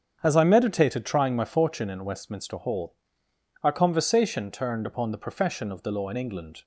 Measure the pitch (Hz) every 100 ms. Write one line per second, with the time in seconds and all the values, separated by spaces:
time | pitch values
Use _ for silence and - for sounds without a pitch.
0 | _ _ 160 151 165 220 233 - 143 123
1 | - 147 135 120 113 165 160 - 104 95
2 | 95 95 - 101 - 92 - 101 85 _
3 | _ _ _ _ _ _ 147 147 175 165
4 | - 233 220 - 101 - 127 113 110 -
5 | 117 101 - - 190 - 107 92 107 104
6 | 98 117 127 95 80 78